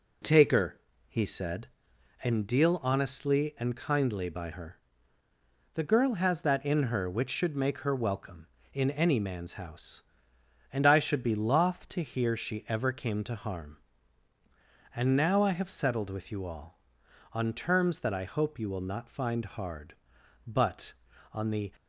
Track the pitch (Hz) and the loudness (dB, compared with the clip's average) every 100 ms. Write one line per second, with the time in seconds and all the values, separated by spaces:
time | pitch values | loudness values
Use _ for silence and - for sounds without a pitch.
0 | _ _ - 156 147 123 87 - _ _ | _ _ 6 8 8 6 4 -4 _ _
1 | _ 117 101 - 87 92 123 _ _ _ | _ -2 -2 -2 -4 -4 -8 _ _ _
2 | _ _ 123 113 101 127 165 175 127 135 | _ _ -2 0 0 4 4 2 0 0
3 | 135 - 143 143 151 - 120 123 - 143 | 0 -2 2 2 2 -2 -4 -4 0 2
4 | 135 101 90 85 85 78 82 - _ _ | 2 0 -4 -4 -6 -8 -12 -14 _ _
5 | _ _ _ _ _ _ _ - 151 226 | _ _ _ _ _ _ _ -8 2 4
6 | 269 190 185 170 156 135 143 151 131 110 | 4 2 0 2 0 0 2 2 2 0
7 | 90 95 131 - 170 143 135 139 143 135 | 0 -2 -2 -2 -2 0 -2 -2 -2 0
8 | 110 98 - 82 78 _ _ 139 131 139 | 0 -2 -8 -18 -20 _ _ -2 -2 2
9 | 170 123 98 90 87 - 85 78 - - | 2 2 0 -4 -8 -10 -10 -10 -14 -14
10 | _ _ _ _ _ _ _ 135 143 151 | _ _ _ _ _ _ _ 2 6 6
11 | - 139 120 107 110 143 180 175 - 185 | 4 -2 0 0 2 2 2 -2 -8 -8
12 | 151 127 120 113 - 107 - 110 131 127 | -6 -2 0 -2 -4 -8 -4 -2 -2 -2
13 | 120 104 104 110 110 90 76 73 _ _ | -4 -4 -4 -6 -4 -6 -8 -16 _ _
14 | _ _ _ _ _ _ _ _ - 123 | _ _ _ _ _ _ _ _ -12 0
15 | 127 135 160 202 202 175 190 - 139 117 | 2 4 4 2 2 0 -4 -2 0 0
16 | 98 95 - 101 90 80 73 _ _ _ | -4 -6 -6 -6 -6 -8 -12 _ _ _
17 | _ - - 113 113 113 - 185 180 - | _ -20 -8 -2 -2 -2 0 2 2 0
18 | 117 95 92 151 151 - 104 95 92 104 | -2 -2 -4 -2 -2 -2 -4 -2 -4 -6
19 | - - 123 117 107 - 92 78 76 - | -8 -6 -2 -2 -4 -6 -6 -8 -14 -20
20 | _ - - _ - 110 107 - - - | _ -20 -20 _ -4 0 0 -2 -14 -14
21 | _ - - 110 110 107 101 - | _ -20 -12 -4 -2 -2 -4 -10